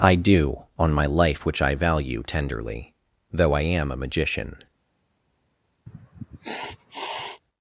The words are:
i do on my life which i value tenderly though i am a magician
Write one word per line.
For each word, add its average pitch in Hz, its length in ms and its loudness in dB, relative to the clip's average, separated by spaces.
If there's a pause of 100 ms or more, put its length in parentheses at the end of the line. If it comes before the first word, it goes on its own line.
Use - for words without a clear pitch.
i 95 120 6
do 87 480 4 (160)
on 80 160 2
my 73 100 2
life 73 400 2
which 78 160 -2
i 71 140 2
value 69 480 -2
tenderly 58 720 -6 (380)
though 80 180 4
i 71 80 2
am 78 320 0
a 64 60 -8
magician - 640 -4 (3000)